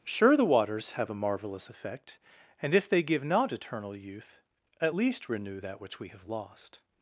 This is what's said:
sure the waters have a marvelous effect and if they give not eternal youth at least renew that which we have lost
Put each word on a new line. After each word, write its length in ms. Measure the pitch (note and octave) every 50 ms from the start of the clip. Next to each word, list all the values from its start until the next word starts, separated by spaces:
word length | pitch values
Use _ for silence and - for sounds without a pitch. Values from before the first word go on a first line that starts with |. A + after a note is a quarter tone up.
| _
sure 320 | - - - G#3+ B3+ D4+
the 100 | C#4+ B3
waters 460 | F3 C3+ A#2 G#2+ G2+ G#2+ G#2+ - -
have 180 | - - A2+ G2+
a 60 | G#2+
marvelous 540 | G2+ G#2 G2+ G2+ F#2+ G#2 G#2 G2 F#2+ - -
effect 480 | - - - G2+ A2 C3 _ - - _ _ - - - - _ _ _
and 120 | - C#3+ D#3+
if 160 | G3+ - -
they 140 | G3+ F3 E3
give 200 | D3 D#3+ C#3+ C3+
not 280 | D3 F3 G#3+ C4+ C4
eternal 440 | C3+ A2 - - B2+ A2 G#2 G2+ G2+
youth 440 | G2+ G2 G2 G2 G#2+ - - - _ _ _ _ _ _ _ _ _
at 160 | E3 D#3+ D#3
least 360 | F#3 A#3 C4 B3 - -
renew 320 | - A#2+ G#2 G2+ G2 G2 F#2+
that 220 | F#2+ F#2+ G2 -
which 180 | G2+ F#2+ - -
we 80 | A2 F2
have 180 | G2 F#2+ F2+
lost 520 | G2+ A2 A2 G2+ F#2+ - - - - - - _ _ _ _